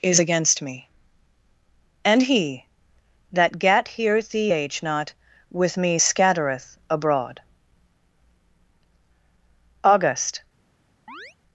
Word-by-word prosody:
is 180 -1 +5
against 165 -3 +3
me; 130 -2 -13 1.2
and 220 +5 +5
he 180 - -1 0.7
that 175 -1 +1
gat 195 +6 +3
here 220 -1 -1
the 215 -2 -2
age 150 -2 -3
not 150 -1 -5 0.4
with 180 0 -2
me 175 -2 -1
scattereth 155 -7 +1
abroad." 150 -5 -2 2.4
AUGUST. - - +2
170 Hz, 85 wpm, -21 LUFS, 150-195 Hz, 2.4 s, is